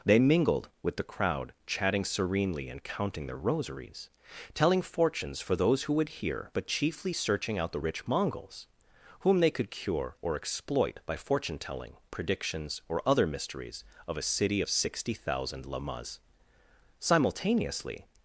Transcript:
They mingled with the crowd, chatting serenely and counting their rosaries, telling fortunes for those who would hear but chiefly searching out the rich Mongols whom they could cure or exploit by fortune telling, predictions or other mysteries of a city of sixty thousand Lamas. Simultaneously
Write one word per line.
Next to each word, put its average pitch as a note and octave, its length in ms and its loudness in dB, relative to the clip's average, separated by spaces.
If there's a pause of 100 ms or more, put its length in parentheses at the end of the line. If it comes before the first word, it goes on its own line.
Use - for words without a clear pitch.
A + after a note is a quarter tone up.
They G#2 140 10
mingled B2+ 500 4 (120)
with F2 160 -2
the E2 60 -4
crowd, C#2+ 500 -2 (120)
chatting G2 400 0
serenely F#2 640 0
and B1+ 140 -12
counting G2 440 -4
their B1+ 100 -8
rosaries, C3 720 -6 (440)
telling F3+ 280 4
fortunes D3+ 600 0
for - 140 2
those G2+ 280 4
who D3 100 -2
would D#3 160 0
hear - 440 -6
but - 140 -2
chiefly E3 460 -2
searching G#2+ 460 0
out E2 140 0
the D2+ 80 -2
rich D#2 300 -4
Mongols - 600 -2 (540)
whom F#3+ 180 6
they E3 100 6
could - 220 0
cure C#2+ 500 -2
or D#2+ 140 0
exploit - 720 -2
by D#2+ 80 -2
fortune G#2+ 420 -2
telling, B1+ 360 -8 (180)
predictions - 760 -4
or E2 160 -2
other C3+ 220 4
mysteries C2+ 580 -8 (240)
of E2+ 80 -2
a C#2+ 60 -4
city G2 400 0
of E2 100 -2
sixty - 440 -2
thousand C2 520 -4
Lamas. C2 540 -8 (800)
Simultaneously D#3 1080 0 (180)